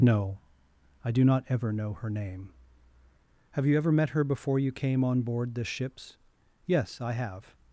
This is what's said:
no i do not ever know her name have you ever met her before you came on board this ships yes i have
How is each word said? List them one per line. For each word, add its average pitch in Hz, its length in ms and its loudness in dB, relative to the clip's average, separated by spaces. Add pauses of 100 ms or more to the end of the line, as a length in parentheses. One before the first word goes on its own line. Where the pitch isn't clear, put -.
no 104 360 2 (640)
i 120 60 0
do 127 120 4
not 131 240 4
ever 120 240 -2
know 107 220 -4
her 113 160 -8
name 98 400 -8 (1000)
have 139 160 0
you 147 100 4
ever 156 140 2
met 156 200 4
her 151 120 0
before 135 340 0
you 135 140 0
came 131 320 0
on 127 200 2
board 120 320 -4
this 117 120 -4
ships - 480 -8 (500)
yes 151 360 -2
i 120 120 -4
have 104 400 -6 (200)